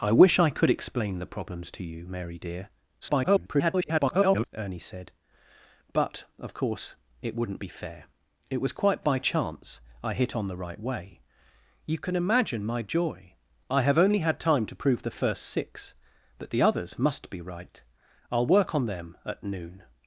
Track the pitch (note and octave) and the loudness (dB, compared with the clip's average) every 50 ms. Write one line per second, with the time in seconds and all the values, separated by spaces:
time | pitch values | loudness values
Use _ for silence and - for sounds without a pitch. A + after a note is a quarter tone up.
0 | A2 G#2 A2 B2+ F#3 F3+ - - E3+ D3+ - - - D3+ - - - - - B2 | 2 4 8 8 8 8 8 4 2 2 4 2 2 2 2 0 -2 -6 -4 -4
1 | A2 G2+ F#2+ F2 F2+ - - G#2 F2 - F2+ F2 E2+ - - - F#2 E2+ E2 E2 | -2 -2 -4 -4 -6 -6 -8 -8 -8 -6 -8 -8 -8 -10 -10 -8 -8 -8 -8 -10
2 | F2 F2+ F#2 F2+ F2 E2+ E2+ E2+ - F2 E2+ F2+ G2 - _ _ _ _ _ _ | -10 -8 -8 -8 -6 -8 -8 -8 -8 -8 -8 -8 -10 -12 _ _ _ _ _ _
3 | - - D3+ D#3+ D#3+ E3+ G3+ F#3+ - - - C#3+ E3+ E3+ E3 F#3 - - D#3+ D#3 | -4 0 0 0 4 4 2 2 2 2 0 2 2 4 2 0 0 0 0 0
4 | - C3 - - G3 F#3+ G3 G3+ - _ - - G#2 G2 F#2 F2 - - - F#2 | 0 2 4 4 4 4 4 2 0 _ -4 -6 -6 -6 -6 -8 -10 -10 -10 -12
5 | F#2 - _ _ _ _ _ _ _ _ - - - _ _ _ _ _ _ D#3 | -12 -14 _ _ _ _ _ _ _ _ -20 -20 -20 _ _ _ _ _ _ -2
6 | D3 - - - - _ _ - - G#2+ - - C3+ A#2+ A2 - - - - _ | -2 0 -4 -14 -16 _ _ -14 -14 -12 -6 -2 -2 -2 -2 -4 -8 -14 -14 _
7 | _ _ _ _ - A#2 - A#2 A#2 G2+ F#2+ - G2+ F2+ - - - E2 E2 E2 | _ _ _ _ -8 -6 -2 -2 -2 -2 -4 -6 -8 -10 -10 -10 -10 -10 -10 -14
8 | - _ _ _ _ _ _ _ _ _ C3 B2+ B2 C3 - - - G3+ F3+ - | -18 _ _ _ _ _ _ _ _ _ -4 -2 -2 -2 -2 0 0 0 0 2
9 | - D3+ C3+ C3 - - - E3 A#2+ E2+ D#2 - - - - - - - - - | 0 0 0 2 0 0 0 0 -2 -2 -6 -10 -12 -14 -14 -14 -16 -20 -18 -8
10 | - A#2 G2+ F2 B2+ - - A#2+ G2+ G2 F#2 F2+ F2+ E2+ E2+ F#2+ G#2 B2+ B2+ G#2 | -6 -4 0 0 0 0 0 -4 -2 -2 -4 -6 -8 -8 -8 -8 -6 -6 -6 -6
11 | G2 G2 - _ _ _ _ _ _ _ _ _ _ _ _ _ _ - D#3 D#3 | -8 -12 -18 _ _ _ _ _ _ _ _ _ _ _ _ _ _ -4 -4 -4
12 | - - F3+ F3+ F3 F#3 A3 B3+ A#3 - B2+ G#2+ G2+ A2 A#2 A#2+ A2 - - E3 | -2 -2 -2 0 0 2 2 2 2 0 -4 -4 -2 -2 -2 -4 -4 -2 0 0
13 | F3 D#3 F#2+ F2+ F2 - _ _ _ _ _ _ _ _ C3+ C#3 A#2+ C#3 C3+ D#3 | 0 0 -4 -8 -16 -20 _ _ _ _ _ _ _ _ 0 2 4 4 6 6
14 | F3+ G3+ G#3 G#3 D#3 E3 D3+ - - E3 D3+ B2+ A2 - - - - C#3+ B2 - | 6 6 4 4 2 0 -2 0 2 4 4 4 2 -2 -6 0 2 2 2 4
15 | - A2+ - - C3+ A2+ G2 - - - - E3 - _ _ - - - - - | 0 -6 -2 0 0 0 0 -2 -6 -2 -2 -4 -4 _ _ -14 -14 -14 -16 -20
16 | _ _ _ _ _ _ _ _ A#2 - - A2+ D#3 - - A2 F2 E2+ - - | _ _ _ _ _ _ _ _ -8 -2 2 4 4 4 2 0 -6 -6 -2 0
17 | B2 D3 C#3 - - - G#2 F2+ E2 F2+ F2+ F2 F2+ - - - _ _ _ _ | 0 0 0 -2 -10 -10 -10 -8 -8 -8 -10 -10 -12 -14 -18 -20 _ _ _ _
18 | _ _ _ _ _ _ B2 A#2+ B2 B2+ F3+ G3+ F#3 - - D3 B2+ A2 G2 F2 | _ _ _ _ _ _ 0 0 4 4 4 4 4 2 0 -2 0 0 -2 -6
19 | E2+ E2+ E2+ _ _ - - - - G2+ G2 F2+ E2+ E2+ F2+ F#2+ - - _ _ | -8 -12 -14 _ _ -8 -8 -6 -6 -6 -6 -6 -6 -10 -12 -16 -20 -20 _ _
20 | _ | _